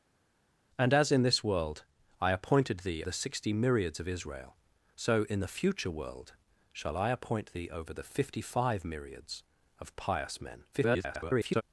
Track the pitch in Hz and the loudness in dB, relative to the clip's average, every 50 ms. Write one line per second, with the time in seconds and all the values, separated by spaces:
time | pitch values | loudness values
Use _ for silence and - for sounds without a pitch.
0 | _ _ _ _ _ _ _ _ _ _ _ _ _ _ _ - 127 123 135 147 | _ _ _ _ _ _ _ _ _ _ _ _ _ _ _ 2 4 6 6 6
1 | 151 - 147 131 123 127 - - - 107 98 87 80 78 78 - - _ _ _ | 6 6 6 6 6 6 4 2 2 2 2 2 0 0 -4 -8 -12 _ _ _
2 | _ _ _ _ 92 90 95 92 - - 143 139 131 - 113 92 - 98 82 80 | _ _ _ _ 2 2 2 2 4 6 6 6 6 4 -2 -2 -2 -4 -4 -2
3 | 85 90 - - - - - - - 110 104 107 117 131 127 113 92 82 73 - | -4 -6 -6 -4 -6 -6 -6 -4 -2 0 0 2 2 4 4 2 2 0 -2 -4
4 | 82 90 92 87 - 78 69 65 64 64 - _ _ _ _ _ _ _ _ - | -4 -4 -4 -4 -6 -8 -10 -10 -12 -16 -20 _ _ _ _ _ _ _ _ -4
5 | - - 113 110 107 - 107 101 95 - - - - 190 196 - - 95 82 78 | 0 2 4 4 2 2 0 -2 -2 -4 -4 0 0 0 0 0 -4 -6 -4 -4
6 | 67 64 64 64 - - - _ _ _ _ _ _ _ _ - - 78 76 87 | -6 -8 -8 -12 -16 -16 -20 _ _ _ _ _ _ _ _ -8 -6 -4 -2 0
7 | 101 117 127 - - - 113 107 98 - - 87 85 - - 85 80 - 76 67 | 0 0 0 -2 -2 -4 -4 -4 -4 -6 -8 -8 -8 -6 -8 -10 -8 -8 -10 -12
8 | - - - - 135 - - 113 - - - 127 123 127 113 98 - 85 78 76 | -12 -6 -2 -2 -2 -2 -4 -8 -8 -2 -2 0 0 0 0 -2 -4 -6 -6 -6
9 | 71 69 67 - - - - - _ _ _ _ _ _ _ _ - - _ - | -8 -10 -14 -16 -14 -14 -14 -14 _ _ _ _ _ _ _ _ -18 -16 _ -6
10 | - - 92 78 69 - - - 139 - - - - _ - - 120 113 123 123 | -2 -2 0 0 -2 -6 -8 -10 -10 -12 -12 -14 -20 _ -2 0 2 4 2 2
11 | - 71 - - - 87 131 120 107 - - 113 - _ | 0 -4 -6 -6 -2 0 0 0 0 2 0 -2 0 _